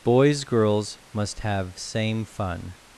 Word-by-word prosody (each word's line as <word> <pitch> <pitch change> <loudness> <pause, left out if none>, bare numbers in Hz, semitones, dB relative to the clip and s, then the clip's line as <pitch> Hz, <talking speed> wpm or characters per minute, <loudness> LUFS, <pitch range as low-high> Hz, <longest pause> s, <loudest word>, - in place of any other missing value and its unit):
Boys 140 +4 +6
girls 105 -4 +2 0.2
must 105 -2 -4
have 95 -4 -3
same 110 0 -2
fun." 90 -3 -7
110 Hz, 120 wpm, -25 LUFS, 100-115 Hz, 0.2 s, Boys